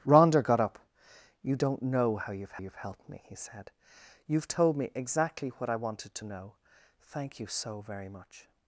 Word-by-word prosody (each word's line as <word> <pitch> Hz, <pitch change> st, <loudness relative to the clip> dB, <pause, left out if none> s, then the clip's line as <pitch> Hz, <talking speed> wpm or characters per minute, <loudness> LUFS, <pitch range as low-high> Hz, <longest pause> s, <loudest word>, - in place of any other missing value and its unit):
Ronder 155 Hz, +2 st, +9 dB
got 120 Hz, -2 st, +4 dB
up. 110 Hz, -3 st, 0 dB, 0.6 s
"You 135 Hz, +1 st, 0 dB
don't 135 Hz, -1 st, -1 dB
know 125 Hz, -4 st, +2 dB
how 105 Hz, -, -7 dB
you've 100 Hz, 0 st, -11 dB
you've 95 Hz, 0 st, -12 dB
helped -, -, -12 dB
me," -, -, -15 dB
he -, -, -17 dB
said. -, -, -12 dB, 0.6 s
"You've 155 Hz, +1 st, 0 dB
told 165 Hz, -2 st, +4 dB
me 135 Hz, -4 st, -3 dB
exactly 135 Hz, +1 st, -1 dB
what 125 Hz, 0 st, -8 dB
I 115 Hz, -, +1 dB
wanted 110 Hz, -2 st, -7 dB
to 110 Hz, -, -8 dB
know. 100 Hz, 0 st, -12 dB, 0.5 s
Thank 140 Hz, -4 st, -9 dB
you 110 Hz, -, -8 dB
so 105 Hz, -1 st, -5 dB
very 100 Hz, -2 st, -11 dB
much." 95 Hz, -1 st, -18 dB
120 Hz, 185 wpm, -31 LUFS, 105-140 Hz, 0.6 s, Ronder